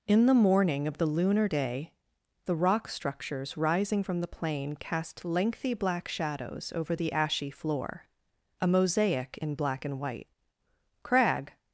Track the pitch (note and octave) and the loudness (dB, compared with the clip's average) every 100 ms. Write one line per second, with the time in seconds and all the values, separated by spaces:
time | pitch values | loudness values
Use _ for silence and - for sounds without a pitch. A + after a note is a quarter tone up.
0 | - G#3+ A#3+ C4 G3+ F#3+ F#3+ C#3+ D3 D3+ | 4 6 6 8 8 6 4 2 -2 0
1 | D#3+ D#3 F#3 G#3 G#3 D3 C3 B2+ D#3+ _ | 0 2 2 2 2 0 -2 -4 -8 _
2 | _ _ _ _ - E3 F3+ A3 - - | _ _ _ _ -4 0 2 0 -2 -6
3 | C#3+ - - C3+ C#3 - D#3 F3 G3+ G3+ | -6 -6 -6 -6 -6 -2 0 2 2 0
4 | F#3+ F3 F3 - D#3+ D3 C#3 D3 - D#3+ | 0 -2 -4 -4 -4 -2 -4 -8 -6 -6
5 | E3 - F3 E3+ G#3 - C4 A#3 F#3+ F3 | -6 -10 -4 0 0 -2 -4 -2 -2 -2
6 | - - D#3 C#3+ A#2+ E2 - E3 D#3 E3+ | -6 -4 -4 -4 -8 -8 -6 -6 -2 -2
7 | E3 D#3 D3+ - C#3+ - D#3 D3 - - | -2 0 -2 -2 -6 -6 -4 -2 -4 -10
8 | _ _ _ _ _ _ F3 F#3 F#3 G#3+ | _ _ _ _ _ _ 2 4 4 2
9 | G#3+ C3 B2+ - D#3 C#3+ C#3+ C3 C#3+ C3+ | 2 0 -4 -8 -6 -2 -2 -2 -6 -6
10 | C#3 A#2 - _ _ _ _ _ _ _ | -6 -8 -12 _ _ _ _ _ _ _
11 | - B3+ G#3 C3+ C#3 _ _ | 0 2 4 0 -6 _ _